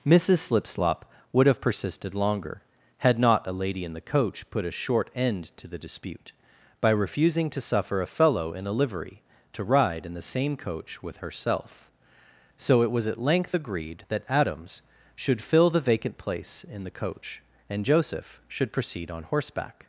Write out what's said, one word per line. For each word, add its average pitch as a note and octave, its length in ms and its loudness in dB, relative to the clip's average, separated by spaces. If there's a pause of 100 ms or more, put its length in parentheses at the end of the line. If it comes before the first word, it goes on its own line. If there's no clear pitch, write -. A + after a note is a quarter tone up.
Missus E3+ 460 6
Slipslop F#2 540 0 (280)
would C3 140 6
have C3+ 160 4
persisted G2 540 -4
longer, G2+ 480 -2 (360)
had B2 200 4
not A#2 280 4
a F#2+ 40 -4
lady F#2+ 340 -4
in E2 80 -8
the D#2+ 80 -8
coach - 480 -2
put G2+ 160 -4
a E2+ 60 -4
short - 440 -2
end A#2 420 -4
to - 100 -16
the F2 100 -10
dispute, - 560 -12 (480)
by A#2 80 6
refusing D3 640 2
to C3+ 100 -4
suffer G2+ 400 0
a F2 60 -4
fellow F#2+ 460 2
in F#2+ 120 -8
a G2+ 60 -2
livery G#2+ 500 -4 (320)
to G#2+ 100 -8
ride F#2+ 420 2
in F2 100 -8
the E2+ 60 -8
same C#3 340 -4
coach - 480 -8
with E2+ 140 -10
herself; - 680 -4 (720)
so B2 260 4
it A#2 100 2
was A2+ 160 0
at G#2+ 140 -4
length E3+ 360 0
agreed F2+ 540 -6
that G#2+ 200 -4
Adams G2 540 -2 (320)
should A#2+ 260 0
fill E3 300 4
the D#3+ 100 2
vacant A#2 380 0
place - 520 -8
in G2+ 140 -10
the F#2 80 -8
coach, - 500 -8 (280)
and G#2 160 -4
Joseph C#3 640 0
should - 240 -2
proceed F2 380 -4
on E2 120 -8
horseback. F#2 640 -6